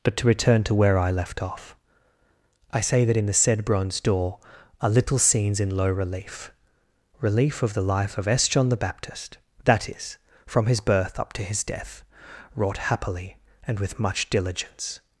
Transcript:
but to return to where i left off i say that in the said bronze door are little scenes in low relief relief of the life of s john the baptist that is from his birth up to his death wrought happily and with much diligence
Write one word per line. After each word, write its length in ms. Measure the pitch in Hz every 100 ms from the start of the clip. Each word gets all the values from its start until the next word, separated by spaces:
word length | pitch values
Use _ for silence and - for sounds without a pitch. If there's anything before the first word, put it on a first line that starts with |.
but 140 | - -
to 100 | 120
return 360 | 110 - 113
to 100 | 101
where 220 | 104 101 95
i 140 | 90
left 300 | 92 87 -
off 340 | 92 - - - _ _ _ _ _ _ _ _ _
i 100 | 120
say 240 | - 127
that 120 | 117 113
in 100 | 104
the 60 |
said 300 | 98 - 110
bronze 360 | 104 101 95 -
door 400 | 120 92 90 - - - - _
are 80 | 110
little 300 | 113 - 131
scenes 400 | - 113 104 101
in 160 | 98
low 140 | 95 95
relief 640 | 95 92 92 - - - _ _ _ _ _ _ _
relief 420 | 110 104 147 -
of 140 | 117
the 80 | 104
life 340 | 95 98 98 -
of 100 | 98
s 200 | 123 -
john 220 | 151 127
the 80 | 120
baptist 600 | 92 - - - - - _ _
that 220 | 123 110 -
is 300 | - - - _ _ -
from 180 | 123
his 140 | 110 117
birth 400 | - 98 92 -
up 140 | -
to 100 | -
his 200 | 98 104
death 400 | - - - - _ - - - -
wrought 340 | - 98 - -
happily 480 | 117 - 90 92 - _ _ -
and 120 | 107
with 200 | 98 -
much 280 | 104 - -
diligence 680 | 107 92 90 - - - - _ _